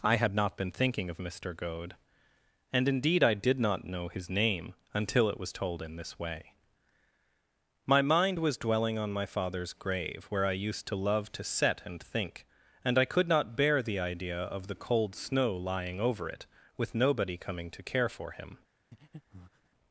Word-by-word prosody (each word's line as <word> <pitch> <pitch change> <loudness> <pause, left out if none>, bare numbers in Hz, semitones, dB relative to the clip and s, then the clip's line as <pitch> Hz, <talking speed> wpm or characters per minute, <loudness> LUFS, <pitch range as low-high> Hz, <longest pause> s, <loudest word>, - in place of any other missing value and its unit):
I 115 - +6
had 115 -3 +2
not 105 -1 +1
been 95 -1 -3
thinking 115 -6 0
of 85 - -12
Mister 90 0 -7
Goad, 85 +1 -7 0.8
and 125 +1 +4
indeed 145 +6 +4
I 110 - +7
did 125 +6 +2
not 105 -5 +1
know 90 -1 -5
his 90 +1 -8
name 100 -2 +2 0.2
until 105 +2 +3
it - - -4
was 90 -2 -6
told 85 -4 -4
in 80 0 -10
this 85 -1 -9
way. 85 -1 -7 1.3
My 140 +1 +7
mind 170 +6 +4
was 155 -6 +1
dwelling 110 0 +1
on 105 -1 -2
my 100 0 -1
father's 90 -2 -4
grave, 95 -4 -4
where 95 -1 +1
I 95 - +2
used 100 +3 -3
to 100 - -2
love 105 +2 0
to - - -6
set - - +2
and 85 -2 -10
think; - - -5 0.4
and 125 0 +2
I 130 - +8
could 180 +6 +2
not 150 -9 +2
bear 145 -1 +5
the 105 -5 -2
idea 90 0 -3
of 95 +2 -6
the 100 - -5
cold 110 -1 0
snow 130 -8 0
lying 90 0 -4
over 120 -1 0
it, - - -10 0.3
with - - -3
nobody 115 -7 +2
coming 85 -1 -7
to - - -13
care - - +2
for - - -10
him. - - -13
100 Hz, 185 wpm, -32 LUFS, 90-120 Hz, 1.3 s, I